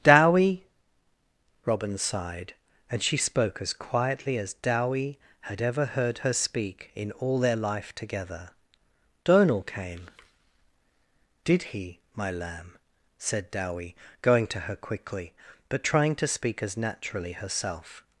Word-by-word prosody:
"Dowie," 180 +6 +9 1.0
Robin 100 -2 -1
sighed 90 -3 -3 0.4
and - - -3
she - - +3
spoke - - +1
as - - -1
quietly 130 +1 -1
as 100 -3 -5
Dowie 130 +3 0 0.2
had 100 +2 -8
ever 120 +5 +1
heard 125 -3 -1
her 130 -2 +1
speak 105 -5 -1
in 105 0 -6
all 130 +1 -1
their 125 -2 +4
life 105 -2 -4
together, 95 -5 -8 0.7
"Donal 175 - +7
came." 90 -3 -9 1.3
"Did 175 +2 +4
he, 95 - -9 0.2
my 100 -3 -3
lamb?" 85 0 -9 0.4
said 105 -5 -2
Dowie 90 -2 -5 0.3
going 120 -3 +6
to - - -5
her - - -6
quickly 90 -4 -8 0.4
but - - -2
trying 155 0 +4
to 155 - +1
speak 120 -5 -1
as 105 -3 -4
naturally 110 -5 -5
herself. 95 0 -5
110 Hz, 130 wpm, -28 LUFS, 95-130 Hz, 1.3 s, Dowie